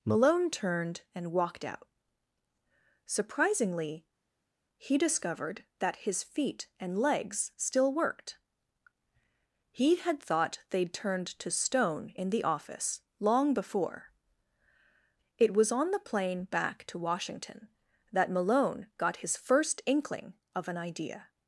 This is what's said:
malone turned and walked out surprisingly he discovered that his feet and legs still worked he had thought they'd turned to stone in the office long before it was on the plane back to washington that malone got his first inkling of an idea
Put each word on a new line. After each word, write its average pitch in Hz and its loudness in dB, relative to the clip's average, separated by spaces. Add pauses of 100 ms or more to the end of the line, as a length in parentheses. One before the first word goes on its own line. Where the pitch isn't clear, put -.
malone 285 4
turned 170 -2 (120)
and 175 -6
walked 175 0
out - -10 (1160)
surprisingly 190 0 (720)
he - 0
discovered 185 -2 (140)
that 185 -2
his 185 -2
feet - -4 (120)
and 185 -4
legs - -2
still 269 2
worked - -4 (1300)
he 302 4
had 339 -2
thought - 0 (100)
they'd 180 0
turned 185 -4
to - -10
stone 170 0
in 185 -4
the 220 0
office - -4 (160)
long 247 4
before - -4 (1300)
it 214 6
was 214 4
on 294 0
the 392 0
plane 185 -2
back - -4
to - -10
washington - -6 (420)
that 185 2
malone 185 2 (100)
got 170 -2
his - -4
first - 2
inkling 277 -2 (200)
of 185 -4
an 175 -4
idea 170 -8 (180)